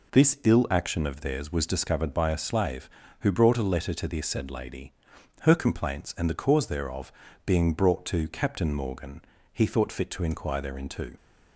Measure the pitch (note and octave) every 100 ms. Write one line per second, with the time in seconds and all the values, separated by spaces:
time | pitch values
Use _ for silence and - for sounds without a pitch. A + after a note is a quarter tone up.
0 | _ C3 D3 - A2 A2+ - F2+ - F2
1 | D2 C2+ C#2+ C2+ D2 E2 - F2+ - D#2
2 | D#2 E2 D#2+ D#2 - A2+ F2+ C2 - -
3 | - - G#2 F2+ A#2 B2 G2+ F2 - E2+
4 | D#2+ D#2 - C2 C2+ C2 B1+ C2 C#2 _
5 | _ - - _ - E3 A2 - D2+ C#2+
6 | - - D#2+ D#2 - D3+ A#2 D2 C2+ C2+
7 | C2+ - - - - F2+ E2+ D#2+ F#2+ F2
8 | - F2 D#2 - C#3 - E2 D2 C2 C2
9 | C#2 C#2+ _ _ _ - G#2+ A#2 G#2+ -
10 | - - E2 D#2+ D#2 C#2 C#2 C2+ C#2 -
11 | B1 - _ _ _